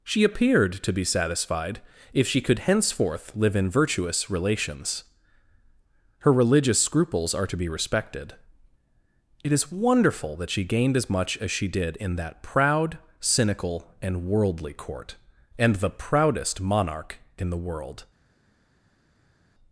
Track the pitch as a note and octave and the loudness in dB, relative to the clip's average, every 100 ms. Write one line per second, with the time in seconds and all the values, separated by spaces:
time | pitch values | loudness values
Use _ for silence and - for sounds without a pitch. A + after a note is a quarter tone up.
0 | - G#3+ G#3 G#3 B3 A3+ G2 F#2+ - F#2+ | -2 2 2 4 4 4 4 0 -4 -2
1 | F#2 - E2 E2+ - E2 E2+ A2 - - | 0 0 0 -4 -4 -4 -4 -10 -14 -20
2 | - - B2+ C3 - A#2 - G#3 - - | -4 0 2 0 2 0 2 2 2 0
3 | G2 D#2+ - G#2+ G#2+ G2 F#2+ A2 D3+ - | -2 -2 -10 0 0 2 0 0 0 -2
4 | F2 - - F#2 F#2+ G#2+ - C#2+ - - | -2 -4 -2 -2 -2 -2 -4 -8 -8 -8
5 | - _ _ _ _ _ _ _ _ _ | -12 _ _ _ _ _ _ _ _ _
6 | _ _ D3 B2+ A#2 D3 C3+ G#2 - D3+ | _ _ 4 6 6 6 4 2 2 2
7 | F3 F2+ E2 F2 F#2+ F2 E2+ D#2+ - A2 | 2 0 -2 -2 -2 -2 -4 -4 -2 -2
8 | - C2+ C#2+ - - _ _ _ _ _ | -2 -12 -12 -18 -20 _ _ _ _ _
9 | _ _ _ _ D3 C#3+ - F3+ A#3+ B3+ | _ _ _ _ 0 0 0 0 4 6
10 | F3 - D3+ D#2+ F2+ - F2+ A2+ C3 B2+ | 4 2 -8 -6 -4 -2 0 2 2 2
11 | A#2 F#2+ F#2 - G#2 - G2 F#2+ E2 D#2 | 2 0 0 -4 -6 -4 -2 -2 -4 -4
12 | F#2+ F2 D#2+ - - C#3 C#3+ D3+ D#3+ D#3+ | -4 -4 -6 -12 -4 2 2 2 -2 -6
13 | - _ - - G#2+ G2 F2+ E2+ - _ | -18 _ -2 2 2 0 -4 -6 -10 _
14 | G2 F2+ F2+ G#2+ G2+ E2 D2+ C#2+ - C2 | -6 -4 0 2 2 0 -8 -10 -12 -12
15 | - - - _ _ - A#2 G2 F#2+ - | -14 -20 -20 _ _ 0 2 2 -2 -6
16 | - D3 D#3 G2 - - F#2 G#2 F2+ D#2 | 0 2 2 0 -6 -6 0 0 0 -6
17 | - - _ - F2+ F2 F2 D#2+ C2+ C#2 | -12 -20 _ -8 -4 -4 -6 -8 -10 -14
18 | - _ _ _ _ _ _ _ _ _ | -20 _ _ _ _ _ _ _ _ _
19 | _ _ _ _ _ _ _ | _ _ _ _ _ _ _